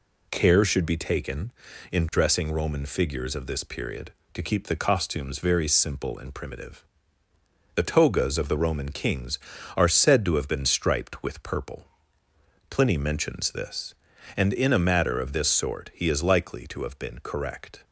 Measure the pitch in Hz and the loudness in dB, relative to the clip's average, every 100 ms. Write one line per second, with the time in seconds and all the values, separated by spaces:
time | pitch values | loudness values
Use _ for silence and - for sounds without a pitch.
0 | _ _ _ - 95 90 107 98 82 80 | _ _ _ 2 6 8 6 2 2 -2
1 | - 82 65 69 113 _ - - - 92 | 0 -2 -2 -6 -6 _ -20 -20 -2 0
2 | 82 - 78 - 78 78 78 73 69 - | 2 2 2 2 0 -2 -2 -2 -4 -2
3 | 85 67 65 69 67 67 - - 58 53 | -2 -2 -4 -6 -6 -6 -6 -8 -8 -8
4 | - _ _ - 78 104 - 80 - 95 | -12 _ _ -8 -2 -2 0 -2 2 0
5 | - 80 69 69 90 87 76 - 80 69 | 0 -4 -6 -2 2 2 2 2 0 -4
6 | 67 50 64 - 76 76 - - _ _ | -6 -6 -10 -10 -10 -10 -12 -16 _ _
7 | _ _ _ _ _ _ _ - 82 - | _ _ _ _ _ _ _ -2 2 6
8 | 156 80 67 71 76 76 82 78 69 - | 6 4 0 -2 -2 0 0 0 -4 -4
9 | 117 69 62 - - - - - 85 - | -2 -2 -6 -10 -12 -16 -8 2 4 6
10 | - 131 90 76 69 71 69 - - 65 | 6 6 6 0 0 -2 0 0 0 0
11 | - - 69 - - 76 - - - _ | -4 -8 -8 -8 -6 -6 -4 -14 -16 _
12 | _ _ _ _ _ _ _ - 131 80 | _ _ _ _ _ _ _ 2 4 4
13 | 71 76 - - - - 50 - - - | 0 -2 -4 -4 -6 -6 -8 -10 -12 -18
14 | _ _ - - 98 107 135 113 87 90 | _ _ -10 0 0 2 2 4 4 2
15 | 73 62 65 73 76 - 65 50 - - | 2 -2 -2 -2 0 0 -2 -6 -12 -4
16 | 85 69 85 92 - 60 62 - 62 - | 0 2 4 2 2 -12 -10 -8 -8 -8
17 | 57 60 - 73 69 - - - _ | -12 -10 -8 -4 -6 -8 -16 -20 _